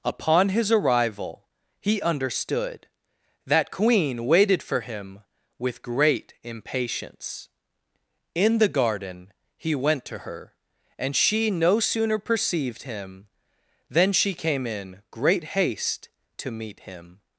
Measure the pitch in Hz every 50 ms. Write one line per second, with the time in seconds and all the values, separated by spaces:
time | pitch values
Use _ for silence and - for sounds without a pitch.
0 | _ 123 - - - 160 156 175 196 196 185 226 220 196 226 214 170 135 123 120
1 | 120 113 104 101 95 85 - - _ _ _ _ _ _ _ _ _ 196 220 208
2 | - 170 160 135 131 127 - - - - 147 123 107 87 85 90 - _ _ _
3 | _ _ _ _ _ _ _ _ _ 131 143 160 143 - - - 208 233 247 202
4 | 160 139 123 120 117 123 160 185 208 190 196 147 - - 139 123 110 123 113 104
5 | 98 98 95 101 _ _ _ _ _ _ _ _ 123 127 120 - - 123 120 127
6 | 147 156 135 110 - - - _ _ 120 117 113 - - - 127 127 113 - -
7 | - - - _ - - - - - _ _ _ _ _ _ _ _ _ _ _
8 | _ _ _ _ _ _ _ 170 190 226 226 220 220 180 131 143 123 113 107 98
9 | 98 92 90 90 90 98 _ _ _ _ _ _ - 160 151 135 127 147 156 135
10 | _ - 117 98 - - 87 85 82 - _ _ _ _ _ _ _ _ _ -
11 | 127 139 139 - - - 214 220 226 220 196 165 165 170 202 233 220 - - 226
12 | 226 220 220 214 _ - 226 208 - - - 165 139 123 113 - - 143 113 104
13 | 98 95 95 95 104 _ _ _ _ _ _ _ _ _ _ _ _ _ 123 156
14 | 185 196 190 - - 202 180 - - 165 147 135 127 117 110 101 98 95 92 98
15 | _ _ - 113 123 160 196 - 165 - - 190 185 135 107 - - - - -
16 | - _ _ _ _ _ _ - - 131 113 110 113 107 98 - - 104 92 87
17 | 85 87 90 101 _ _ _